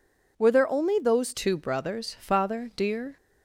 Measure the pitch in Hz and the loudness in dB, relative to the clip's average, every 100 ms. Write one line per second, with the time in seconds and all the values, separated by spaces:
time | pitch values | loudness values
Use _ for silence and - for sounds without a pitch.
0 | _ _ _ _ 220 254 269 269 330 415 | _ _ _ _ 4 6 2 0 0 0
1 | 240 233 247 - 196 175 - 131 165 220 | 2 2 0 -4 -2 -2 -2 -4 -4 -8
2 | 226 - - 196 196 226 240 - 202 220 | -10 -14 -2 0 0 -6 -10 -4 -4 -2
3 | 262 269 _ _ | -10 -16 _ _